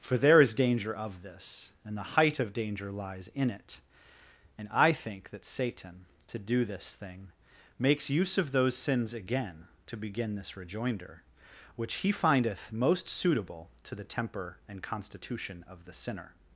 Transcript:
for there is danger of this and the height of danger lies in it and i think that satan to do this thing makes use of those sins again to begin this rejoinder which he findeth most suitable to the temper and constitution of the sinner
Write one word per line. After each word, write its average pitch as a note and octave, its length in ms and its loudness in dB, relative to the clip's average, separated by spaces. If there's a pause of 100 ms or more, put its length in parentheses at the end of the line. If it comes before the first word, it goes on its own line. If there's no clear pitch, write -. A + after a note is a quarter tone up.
for - 160 0
there D3 240 10
is A#2 140 8
danger A#2+ 380 2
of G#2 280 -8
this - 520 -14 (120)
and G#2 100 -8
the G2+ 220 -2
height D#3 220 4
of G#2+ 140 -2
danger G2+ 380 -4
lies F#2+ 380 -8
in C3+ 220 0
it - 280 -14 (800)
and G#2 140 -10
i C#3+ 220 6
think G2 360 -8
that - 160 -12
satan F#2 600 -6 (220)
to A2+ 120 -8
do A#2 260 2
this G2+ 300 -8
thing F#2 360 -14 (460)
makes C#3 320 4
use E3+ 280 2
of D#3 140 0
those C3 240 4
sins A#2+ 380 2
again F#2+ 540 -4 (180)
to - 120 -10
begin G#2+ 380 -2
this G2 220 -8
rejoinder F#2+ 680 -4 (520)
which A2+ 200 -4
he G3 160 2
findeth B2+ 640 2
most C3 340 2
suitable F#2+ 600 0 (140)
to - 120 -10
the G2+ 80 -10
temper G2 540 -6 (100)
and G2 160 -12
constitution G2+ 840 -8
of F2+ 180 -16
the F2 80 -16
sinner - 400 -10 (220)